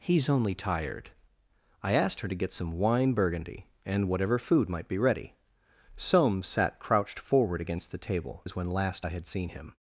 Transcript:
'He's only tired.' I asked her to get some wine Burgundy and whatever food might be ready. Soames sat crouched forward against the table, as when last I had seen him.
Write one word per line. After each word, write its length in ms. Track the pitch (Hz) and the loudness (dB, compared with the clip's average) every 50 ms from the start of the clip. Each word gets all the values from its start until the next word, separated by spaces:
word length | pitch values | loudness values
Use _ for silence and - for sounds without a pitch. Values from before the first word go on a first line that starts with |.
| - | 2
'He's 260 | - 180 165 131 147 | 4 2 4 4 4
only 260 | 143 131 117 101 92 | 2 2 2 0 0
tired.' 560 | - - 101 90 80 78 67 50 - - - - _ _ _ _ _ _ _ _ _ _ _ _ _ - | -2 -2 -2 -2 -2 -2 -6 -8 -10 -12 -18 -20 _ _ _ _ _ _ _ _ _ _ _ _ _ -2
I 100 | 95 104 | 2 2
asked 280 | 143 185 190 - - | 2 2 0 -2 -4
her 60 | - | -4
to 140 | 95 92 87 | -4 -2 -2
get 100 | 92 90 | -4 -4
some 200 | - - 90 82 | -4 -6 -6 -4
wine 420 | 82 85 98 110 117 123 131 135 123 | -2 0 2 2 4 4 2 2 4
Burgundy 540 | 107 98 87 85 82 - - - - - _ _ _ _ | 2 2 2 0 -2 -6 -8 -12 -14 -16 _ _ _ _
and 240 | - 98 101 101 90 | -2 0 0 2 2
whatever 300 | 92 90 95 101 120 120 | 2 0 2 2 2 0
food 280 | - - 170 156 107 | 2 2 4 4 4
might 200 | 90 87 82 82 | 2 -2 -6 -4
be 100 | - 95 | -4 -2
ready. 380 | 95 117 131 104 78 - - _ _ _ _ _ _ _ _ _ _ _ - - | 2 2 2 2 0 -4 -14 _ _ _ _ _ _ _ _ _ _ _ -20 -14
Soames 520 | - - - - 180 156 120 98 95 92 | -10 -2 2 4 4 6 4 2 0 -2
sat 320 | - - 110 95 - - _ | -2 0 2 0 0 0 _
crouched 400 | - - 113 104 101 - - - | 0 2 2 2 2 0 -8 -14
forward 420 | - - 139 135 120 92 87 82 | -2 2 2 4 4 2 0 -4
against 300 | 85 - 85 87 - - | -2 -4 -4 -4 -4 -8
the 60 | - - | -10 -10
table, 440 | - - 98 87 80 60 55 - _ | -4 -2 -2 -2 -2 -6 -12 -12 _
as 140 | - - | -8 -6
when 120 | 92 87 90 | -4 -4 -2
last 380 | 90 95 95 92 87 - - | -2 0 -2 -2 -2 -4 -6
I 60 | 82 | -6
had 160 | 82 87 80 | -6 -6 -8
seen 240 | - - 98 90 80 | -6 -4 -4 -4 -4
him. 240 | - - 73 71 - _ _ _ | -8 -12 -14 -16 -18 _ _ _